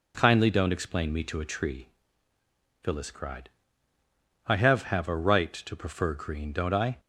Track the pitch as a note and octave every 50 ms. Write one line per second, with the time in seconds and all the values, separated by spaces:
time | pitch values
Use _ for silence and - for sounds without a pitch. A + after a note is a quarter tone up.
0 | _ _ _ - - A#2+ A#2 A2 A2 A2+ F#2+ G2 F#2+ F2+ F2+ - - - - F2+
1 | E2 D#2 D#2 E2 D#2+ - - D#2+ D#2 - - - - D2 C2+ C2+ - _ _ _
2 | _ _ _ _ _ _ _ _ _ _ _ _ _ _ _ _ - F#2 D#2+ D2
3 | C#2+ - - - D2 C#2 C2+ B1+ C2 - _ _ _ _ _ _ _ _ _ _
4 | _ _ _ _ _ _ _ _ _ - A2 F#2+ A#2+ C3+ C3+ G#2+ - - G2+ F2+
5 | E2+ F2+ E2+ D#2+ E2 F#2+ G#2 G2 E2+ D#2 - - - - G#2 - - E2+ - -
6 | F2+ E2 D2+ D2+ - - D#2 D2+ D2+ D2+ D2 F2+ F2 F2+ F#2+ G2+ A2 B2 B2 -
7 | _